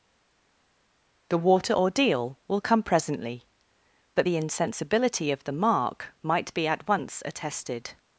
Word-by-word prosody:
The 170 Hz, -, +3 dB
water 185 Hz, +2 st, +4 dB
ordeal 185 Hz, -, +2 dB
will 200 Hz, +1 st, 0 dB
come 230 Hz, 0 st, +3 dB
presently, 145 Hz, -, -1 dB, 0.7 s
but 180 Hz, -, +2 dB
the 175 Hz, -2 st, +1 dB
insensibility 165 Hz, +4 st, 0 dB
of 140 Hz, -1 st, -3 dB
the 145 Hz, -, -5 dB
mark 215 Hz, +10 st, 0 dB
might 165 Hz, +2 st, 0 dB
be 165 Hz, -2 st, 0 dB
at 155 Hz, +5 st, -2 dB
once 205 Hz, -2 st, -1 dB
attested." 135 Hz, -6 st, -7 dB
170 Hz, 125 wpm, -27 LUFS, 145-195 Hz, 0.7 s, water